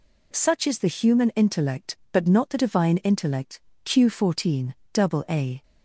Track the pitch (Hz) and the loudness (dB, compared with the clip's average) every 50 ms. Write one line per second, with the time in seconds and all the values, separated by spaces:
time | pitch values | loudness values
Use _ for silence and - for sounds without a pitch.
0 | _ _ _ _ _ _ - - - 311 330 _ - 285 247 - - 170 - - | _ _ _ _ _ _ -8 -2 -2 -2 -2 _ -2 -6 -4 -2 -4 -4 -2 0
1 | - 233 240 240 247 226 - 214 214 202 - 175 147 135 131 135 _ - - _ | 2 2 4 4 2 0 2 2 0 2 2 -2 -2 -2 -4 -8 _ -16 -18 _
2 | - _ - 185 170 175 185 220 277 _ - 247 262 220 - 185 170 165 170 185 | -18 _ -2 0 4 4 4 4 2 _ -2 -2 -2 0 0 0 2 2 0 0
3 | _ 202 202 - - 151 139 131 139 _ - - _ - - _ _ - - 262 | _ 0 0 0 0 -4 -4 -4 -6 _ -16 -20 _ -20 -20 _ _ 0 2 4
4 | 247 233 - - 214 180 160 - - 185 147 131 127 127 - _ - _ _ 214 | 4 4 2 0 -2 -2 -2 -2 -2 -2 -2 -2 -4 -6 -10 _ -20 _ _ 0
5 | 202 175 - 147 - - 165 151 135 127 127 135 _ _ _ _ | 0 0 0 -4 -4 -4 -4 -4 -4 -4 -6 -10 _ _ _ _